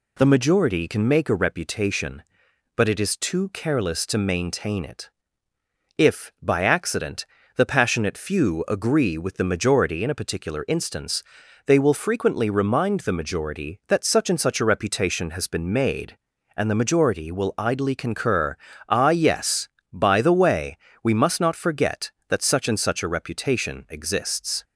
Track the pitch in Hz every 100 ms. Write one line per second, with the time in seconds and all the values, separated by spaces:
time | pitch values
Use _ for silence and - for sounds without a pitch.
0 | _ - 135 139 131 190 151 90 82 104
1 | 110 147 151 98 87 - 80 - 101 -
2 | 71 69 _ _ _ _ _ - 107 101
3 | 101 - - 180 196 - 160 139 92 82
4 | - 110 98 90 87 - 104 101 80 -
5 | - _ _ _ _ _ _ _ _ -
6 | 151 - - _ - 87 98 175 - 95
7 | 73 - - _ _ - 123 139 120 -
8 | 104 - - 190 117 80 - 104 110 156
9 | 110 80 92 - 92 87 120 135 82 80
10 | 120 147 - 98 - 76 71 165 - 78
11 | 73 - - - - - - 139 139 139
12 | - 226 233 - 110 101 101 123 196 202
13 | - 87 78 87 78 76 73 98 _ 208
14 | - 226 - 175 - - 110 101 104 -
15 | 92 - 82 82 - 87 85 117 127 71
16 | 71 - _ _ _ - 107 107 117 170
17 | 147 85 80 92 95 - 110 131 139 131
18 | 120 107 120 92 73 - - - - 113
19 | 139 170 151 78 - - - _ _ 90
20 | 101 98 139 180 180 92 71 - _ _
21 | 113 110 151 - 170 - 175 147 104 -
22 | - _ _ 98 - 139 - 107 - 85
23 | 87 82 - 85 - 120 - 67 - 78
24 | 78 98 - - - - _